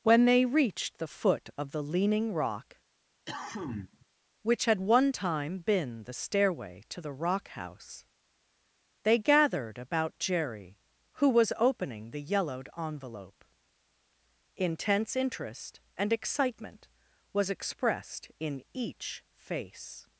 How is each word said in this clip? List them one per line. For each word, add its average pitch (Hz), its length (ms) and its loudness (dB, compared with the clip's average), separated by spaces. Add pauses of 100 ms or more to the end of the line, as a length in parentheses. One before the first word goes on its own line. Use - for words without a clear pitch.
When 233 220 8
they 247 200 6
reached 254 520 0
the 165 100 -4
foot - 520 0
of 139 140 -6
the 151 100 -4
leaning 208 500 0
rock, 127 440 -4 (1600)
which 233 220 2
had 214 160 4
one 247 320 4
time 165 460 -2
been 151 460 0
the 123 100 -10
stairway 127 760 0
to - 140 -10
the 151 100 -8
rock 175 380 -2
house, - 560 -12 (1000)
they 226 140 4
gathered 214 600 2
about 160 400 -4
Jerry 117 600 -4 (420)
who 285 100 6
was 233 280 4
opening 131 520 0
the 147 120 -6
yellowed 147 460 -2 (100)
envelope. 127 680 -8 (1120)
Intense 202 600 -2
interest 233 640 -6 (160)
and 202 160 0
excitement - 800 -4 (420)
was 196 180 0
expressed - 880 -4
in 143 240 -4 (120)
each - 580 -8
face. - 760 -10 (120)